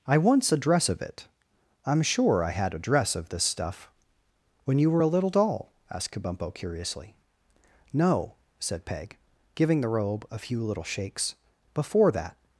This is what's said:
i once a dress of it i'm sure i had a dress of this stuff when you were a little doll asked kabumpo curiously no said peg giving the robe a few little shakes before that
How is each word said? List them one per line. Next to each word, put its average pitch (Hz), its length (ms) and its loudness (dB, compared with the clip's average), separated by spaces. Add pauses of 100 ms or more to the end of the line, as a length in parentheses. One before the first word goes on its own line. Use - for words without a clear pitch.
i 139 100 6
once 240 340 4
a 156 60 4
dress 165 320 2
of 87 120 -2
it - 260 -14 (580)
i'm 147 160 2
sure 156 420 2
i 82 80 -2
had 92 220 -2
a 82 60 -8
dress 117 360 0
of 85 140 -8
this 85 140 -4
stuff - 460 -6 (760)
when 135 140 0
you 156 100 4
were 165 140 2
a 160 60 4
little 185 240 0
doll 196 420 0 (180)
asked - 220 -8
kabumpo 87 420 -6
curiously 85 600 -10 (800)
no 147 420 2 (240)
said - 260 -6
peg 85 320 -10 (380)
giving 160 260 2
the 113 80 0
robe 107 420 -2
a 110 80 -10
few 113 280 -4
little 101 200 -4
shakes - 520 -6 (380)
before 185 380 4
that 80 240 -6 (240)